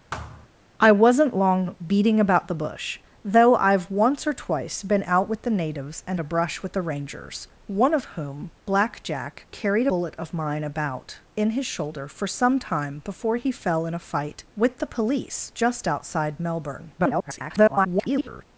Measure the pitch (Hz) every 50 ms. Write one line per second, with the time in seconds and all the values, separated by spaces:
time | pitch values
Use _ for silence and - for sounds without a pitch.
0 | _ _ - - - - - - - _ _ _ _ _ _ _ 220 220 208 202
1 | 220 240 247 269 302 262 - 190 196 190 185 190 185 175 - _ 175 160 202 202
2 | 202 226 220 214 214 190 185 180 - - 175 151 151 - - - - - - -
3 | _ _ _ - - 202 190 233 233 240 247 - - 196 196 190 175 - 190 196
4 | 214 254 285 277 - 302 277 - - - 180 139 - 156 - - - 190 208 196
5 | - - 180 180 196 - 220 - - 247 220 185 165 156 143 147 135 143 160 -
6 | - - 190 175 160 151 165 165 170 160 - - - 180 - 196 175 165 143 143
7 | 143 135 - - - - - - - - - _ - - 196 196 233 294 330 277
8 | - - - 180 147 143 139 147 147 170 - _ _ - 190 196 208 233 - -
9 | - - 156 135 123 143 _ - - _ - - - 202 202 220 254 190 185 175
10 | 175 156 - - - - - 165 156 151 147 151 151 147 143 160 151 143 131 127
11 | - - - - _ _ _ 214 214 220 220 262 262 - - - 151 147 165 -
12 | 139 147 - - - 185 - - 254 247 262 262 - - 180 151 147 143 139 147
13 | - - 190 - - 220 226 240 - 269 240 - - 185 165 160 165 165 165 175
14 | - - - 151 147 147 - - - _ _ 208 220 254 254 - 311 - - -
15 | 214 220 285 233 - - - - - - - - 233 240 240 - - 170 147 -
16 | - - - 165 151 151 147 147 170 170 165 165 147 151 139 151 160 147 - -
17 | 180 262 349 - - - - - 131 151 - 196 214 214 - 196 190 185 175 190
18 | - - 277 247 - - 64 60 - _ _